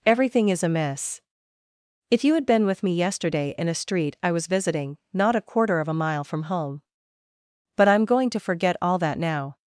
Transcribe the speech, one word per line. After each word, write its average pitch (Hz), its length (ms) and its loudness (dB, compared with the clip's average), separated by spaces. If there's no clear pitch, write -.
'Everything 233 460 2
is 180 140 0
amiss. 160 580 -2
If 233 140 2
you 294 100 4
had 311 140 0
been 226 180 4
with 190 160 -2
me 180 140 0
yesterday 165 640 -2
in 170 80 -2
a 165 80 -2
street 165 480 -4
I 180 80 0
was 170 160 -2
visiting, 160 500 -4
not 202 220 2
a 214 60 0
quarter 214 380 0
of 151 80 -2
a 160 120 -2
mile 156 240 -2
from 156 200 -6
home 156 380 -6
But 202 100 6
I'm 208 180 4
going 247 260 2
to 220 80 -4
forget 180 420 -2
all 180 180 0
that 156 200 -2
now. 147 380 -4